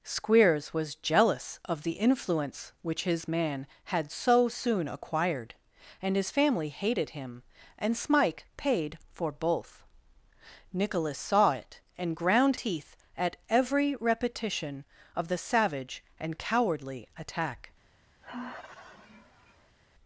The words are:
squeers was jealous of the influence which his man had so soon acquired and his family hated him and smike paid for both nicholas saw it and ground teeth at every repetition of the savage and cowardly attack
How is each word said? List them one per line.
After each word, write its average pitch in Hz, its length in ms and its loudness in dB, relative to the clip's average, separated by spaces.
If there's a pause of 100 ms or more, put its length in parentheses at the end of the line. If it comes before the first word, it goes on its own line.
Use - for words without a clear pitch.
squeers 202 680 4
was 156 220 -2
jealous 165 680 2
of 151 180 -4
the 165 80 -2
influence 190 880 0
which 160 220 -4
his 170 240 -2
man 165 400 -2 (180)
had 160 260 -2
so 247 380 4
soon 202 380 -2
acquired 156 680 -4 (480)
and 190 140 -2
his 190 160 0
family 240 380 2
hated 202 420 -2
him 123 320 -10 (340)
and 226 180 0
smike 262 520 0 (100)
paid 175 400 -2 (160)
for 165 180 -4
both 156 520 -2 (920)
nicholas 180 460 -2
saw 196 320 4
it - 300 -8 (180)
and 170 160 -2
ground 233 400 4
teeth 180 420 -6 (200)
at 175 200 -2 (140)
every 269 440 2
repetition 226 920 -4 (300)
of 170 140 -4
the 180 100 0
savage 156 680 -2 (140)
and 160 220 -6
cowardly 143 760 -2
attack 160 540 -6 (2250)